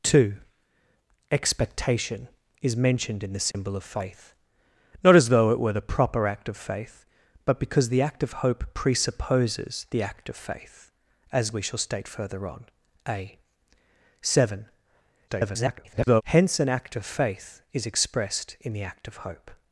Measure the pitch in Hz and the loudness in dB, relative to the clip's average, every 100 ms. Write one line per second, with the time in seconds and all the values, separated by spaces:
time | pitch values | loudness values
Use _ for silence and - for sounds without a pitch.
0 | - 151 107 101 - _ _ _ _ _ | 6 6 6 -2 -16 _ _ _ _ _
1 | _ _ _ 143 - - - - - 120 | _ _ _ -2 0 -2 -4 -2 -2 -2
2 | - 107 120 _ _ _ 139 117 127 127 | -2 -8 -12 _ _ _ -2 2 2 2
3 | - 104 98 98 - 101 98 98 - 107 | -2 -6 -6 -4 -4 -4 -6 -8 -8 -8
4 | 95 - - _ _ _ _ _ _ - | -8 -12 -20 _ _ _ _ _ _ 4
5 | 185 175 117 123 110 120 117 104 - - | 10 10 10 6 6 2 0 -2 -2 0
6 | 127 120 104 101 - 104 - 98 113 - | 2 2 0 -2 -10 -10 -8 -8 -8 -18
7 | _ _ _ _ - 131 - 147 120 123 | _ _ _ _ -2 -2 0 0 2 0
8 | 147 - - - 127 123 - - 139 123 | 0 -2 -8 -2 -2 -2 -6 -4 -2 0
9 | - - - 131 120 - - - - 120 | -2 -4 0 0 0 -4 -8 -10 -6 -4
10 | 101 - - - - - - - - _ | -4 -8 -14 -14 -10 -12 -12 -20 -20 _
11 | _ _ _ 135 110 113 - 120 - 104 | _ _ _ -4 -2 -4 -6 -6 -6 -6
12 | - - 101 95 95 67 - _ _ _ | -8 -10 -8 -8 -10 -12 -20 _ _ _
13 | - 104 95 - _ _ _ _ _ _ | -8 -8 -10 -18 _ _ _ _ _ _
14 | _ _ - 147 113 101 107 _ _ _ | _ _ 0 2 2 0 -12 _ _ _
15 | _ _ _ 101 104 104 165 - - - | _ _ _ -2 -2 0 -4 -4 -10 -2
16 | 120 113 - 165 185 - 135 127 - 117 | 4 4 6 4 4 2 0 -2 -4 -10
17 | - - 127 92 - - _ 135 110 - | -8 -2 -2 -2 -14 -20 _ -6 -4 -2
18 | - 127 101 - - - - 104 95 - | -2 -2 -2 -6 -8 -10 -8 -6 -8 -10
19 | - - - 82 - - _ | -16 -12 -12 -14 -18 -20 _